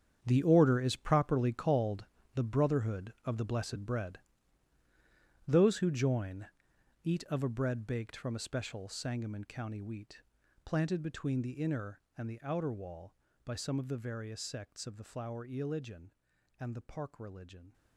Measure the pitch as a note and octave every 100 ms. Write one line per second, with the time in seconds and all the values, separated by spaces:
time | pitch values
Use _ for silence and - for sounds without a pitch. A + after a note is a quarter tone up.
0 | _ _ A#2+ B2+ D#3+ E3 C#3 B2 B2+ -
1 | - D3+ C#3+ C#3 B2 A#2+ - C3+ A2 G2+
2 | - _ _ C3 A#2 B2+ D3 D3 A2 G2
3 | F#2+ - - A2+ A2 A#2+ - G#2 G2+ A#2+
4 | F#2 F2+ _ _ _ _ _ _ _ _
5 | _ _ _ _ - D#3 G#3 G3+ F3+ C3+
6 | C3 B2 F#2+ F#2+ G#2 _ _ _ _ _
7 | E3 E3+ - C#3+ C3+ A2+ C3 B2 G#2+ A#2+
8 | A2 - B2+ A2+ - C3 - G#2+ F#2+ -
9 | C3 A#2+ A2+ G#2 G2+ - A2 G#2+ G2+ A2
10 | G#2 - _ _ _ _ - D#3 D#3+ F3+
11 | D#3 - C#3+ C3 B2 B2+ D#3+ C#3 G2+ G2+
12 | _ - A2+ A2+ C#3 E3 D#3+ G#2+ F#2 E2
13 | F2 _ _ _ - A#2+ - C#3 C3 C3
14 | A#2+ A2+ A2 A2 - A2+ G2+ - B2 G#2
15 | G#2+ B2 A#2 A#2 B2 B2+ C#3+ D#3 B2 F2
16 | F2 _ _ _ _ _ B2 A#2 - -
17 | D3 - G#2+ F#2+ F2 F#2 F2+ _ _